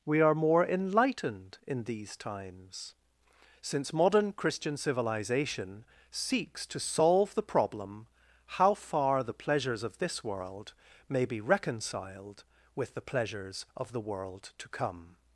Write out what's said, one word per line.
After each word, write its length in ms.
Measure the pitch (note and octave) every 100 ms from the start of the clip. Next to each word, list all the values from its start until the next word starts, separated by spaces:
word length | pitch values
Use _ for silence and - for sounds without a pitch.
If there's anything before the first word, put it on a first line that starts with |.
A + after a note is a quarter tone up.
We 140 | - D3+
are 140 | D#3
more 320 | D#3 D#3 E3
enlightened 920 | F3 F3+ F#3+ G3+ C4+ - D3 G2+ F#2+ - -
in 160 | B2+
these 340 | A2+ A2 G#2 -
times, 800 | A#2 G2+ F#2+ F2+ F#2 - - _ _ _ _ _ _ _
since 320 | - C#3+ C3+
modern 380 | D#3+ F#3 G#3 G#3
Christian 440 | - E3 - D#3+ D3
civilization 1040 | - B2+ A#2 A2 G2+ B2+ D3+ - F#2+ G2+ - - _
seeks 560 | - - B3+ D#3+ - -
to 120 | C#3+
solve 560 | - - E3 F#3 G3+
the 80 | -
problem 640 | - D3+ G#2+ G#2+ G2 G#2 A2 _ _ _ _ -
how 160 | F#3+
far 500 | G#3 - D#3 C3+ C3+
the 100 | A#2
pleasures 500 | - - D3 B2+ A2+
of 160 | A2 -
this 240 | E3+ -
world 500 | A#2 G2 F#2 G2 A2 _ - - _
may 180 | C3+
be 140 | B2 A2+
reconciled 1040 | A2 G3 - A2+ - G#2 F#2+ F#2+ G2+ G2+ - _ _
with 200 | - B2
the 60 | -
pleasures 640 | - C3+ G#2+ G#2+ F#2+ F#2+ - -
of 140 | A2
the 80 | A#2
world 520 | G#2+ G2 F#2+ F#2+ - -
to 100 | -
come. 480 | - A#2+ F2 E2+ F2+ _